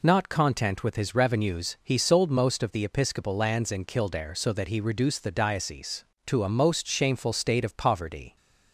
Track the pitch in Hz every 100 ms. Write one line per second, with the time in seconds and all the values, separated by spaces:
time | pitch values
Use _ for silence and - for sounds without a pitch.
0 | 160 190 - - 147 - 107 95 117 110
1 | 101 127 127 117 104 85 85 - - 131
2 | - 170 180 127 127 - 117 113 104 -
3 | 135 - 107 98 110 113 110 98 92 127
4 | 101 85 78 82 123 107 95 107 107 110
5 | 135 - 107 92 107 101 - - - -
6 | _ _ - 135 98 113 156 165 - -
7 | 139 127 117 - - 120 117 - 131 98
8 | 82 78 62 _ _ _ _